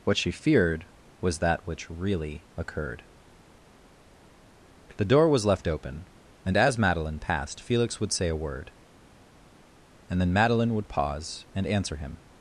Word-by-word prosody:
What 100 - +2
she 90 -3 +2
feared 85 - +3 0.3
was 90 -3 -1
that 85 -1 +1
which 85 0 -9
really 85 -3 -5
occurred. - - -7 1.9
The 105 - 0
door 150 +9 +7
was 135 -8 +4
left 95 -3 +2
open, 75 +2 -6 0.4
and 95 +1 0
as 115 +4 +6
Madeline 80 -7 +1
passed - - -3
Felix 120 -1 0
would 105 -3 -3
say 90 - +2
a 80 - -1
word, 80 -2 -8 1.4
and 90 0 -1
then 90 -1 +2
Madeline 115 +3 +4
would 105 -2 -3
pause 75 +3 -4
and 95 0 -2
answer 95 -6 -1
him. 75 -3 -12
90 Hz, 145 wpm, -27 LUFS, 80-105 Hz, 1.9 s, door